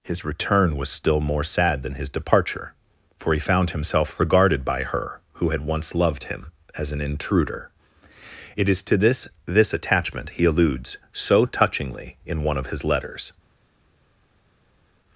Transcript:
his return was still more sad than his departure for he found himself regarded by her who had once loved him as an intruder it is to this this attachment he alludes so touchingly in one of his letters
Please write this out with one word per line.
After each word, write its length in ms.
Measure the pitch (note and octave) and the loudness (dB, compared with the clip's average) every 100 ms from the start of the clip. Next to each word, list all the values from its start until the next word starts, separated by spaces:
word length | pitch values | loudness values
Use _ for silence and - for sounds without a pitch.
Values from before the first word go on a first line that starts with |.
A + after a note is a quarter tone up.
his 220 | - F2 | -4 -4
return 520 | D2+ C#2+ - G2+ F2+ C#2+ | -4 -6 0 2 2 0
was 120 | D2 | -2
still 320 | - E2 D2+ | 0 2 2
more 220 | D2 D2 | 0 0
sad 400 | D2+ - F2 C#2+ | 0 2 2 0
than 120 | C#2 | -6
his 140 | C2+ D2 | -8 -6
departure 640 | D#2+ - G#2 F2+ - - _ _ _ _ _ | -6 2 2 2 -8 -12 _ _ _ _ _
for 160 | - | -2
he 60 | D#2+ | -2
found 300 | - F#2 F2+ | 2 0 0
himself 500 | D2+ D2+ D#2+ D2+ - | 0 0 0 0 -2
regarded 460 | D#2+ F#2 F#2+ C#2+ | 2 4 4 2
by 160 | C2 C2 | -2 -4
her 380 | C2 A#1 - - _ | -4 -6 -6 -14 _
who 160 | - E2 | -4 -2
had 120 | D#2 | -2
once 340 | D2+ D#2 - | -2 -4 -2
loved 300 | E2+ F2 D2+ | 0 0 0
him 260 | - - - _ _ - | -10 -10 -12 _ _ -6
as 140 | D2 | -4
an 100 | D2 | -2
intruder 680 | C#2+ D2 - F#2+ D2 - - _ _ _ - - - - - | -4 -4 2 2 2 -4 -14 _ _ _ -20 -20 -20 -20 -14
it 140 | - G2 | -2 2
is 120 | F#2+ | 2
to 140 | - G2+ | 2 4
this 300 | G#2+ B2+ - _ | 4 2 -4 _
this 280 | - F#2 A2 | 0 4 4
attachment 580 | - - F#2 - B1 - | 2 0 0 0 -8 -10
he 140 | - | 2
alludes 520 | E2+ D#2+ E2 B1+ - - _ | 2 4 2 0 -8 -14 _
so 320 | - - G#2 | 2 4 6
touchingly 720 | B2 - G2+ - C2+ A1+ - - | 4 2 0 0 -8 -8 -14 -16
in 160 | - D#2 | -8 -2
one 160 | D2+ C#2+ | -2 -2
of 100 | C#2 | -4
his 160 | D2 | -6
letters 500 | D#2 C#2 - - - _ _ _ _ _ _ _ _ _ _ _ _ _ _ _ _ _ _ | -2 -2 -2 -8 -10 _ _ _ _ _ _ _ _ _ _ _ _ _ _ _ _ _ _